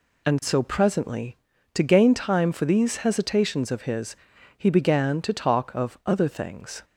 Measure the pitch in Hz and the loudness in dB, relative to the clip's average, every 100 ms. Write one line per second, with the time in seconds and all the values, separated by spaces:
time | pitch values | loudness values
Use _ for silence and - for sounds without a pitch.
0 | _ _ - 143 - 139 127 - 202 175 | _ _ -2 -2 0 -2 -2 0 0 0
1 | - 117 120 - _ _ _ - 143 180 | -6 -8 -10 -14 _ _ _ -4 4 6
2 | 233 240 - 185 170 165 143 202 233 - | 6 4 0 0 0 0 0 2 0 -2
3 | 233 208 202 208 208 147 123 123 - 113 | -2 -2 0 0 0 -2 -4 -4 -4 -6
4 | 110 - _ _ - _ 202 175 151 147 | -6 -14 _ _ -20 _ 2 2 4 2
5 | 139 151 - 208 139 120 - 127 123 - | 2 -2 -4 -2 0 0 0 -6 -6 -6
6 | - 190 160 - 90 92 - - _ | -4 0 0 -2 -10 -10 -16 -18 _